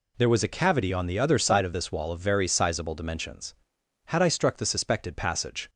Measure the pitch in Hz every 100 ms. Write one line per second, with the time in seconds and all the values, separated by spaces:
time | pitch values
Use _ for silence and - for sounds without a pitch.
0 | _ - 120 117 107 - 180 147 95 92
1 | 87 92 143 131 - 101 92 87 - 78
2 | 78 85 98 101 90 - 90 85 82 80
3 | 80 80 - - - _ _ _ _ _
4 | - 165 180 - 143 - - - - 110
5 | - - 90 80 65 - -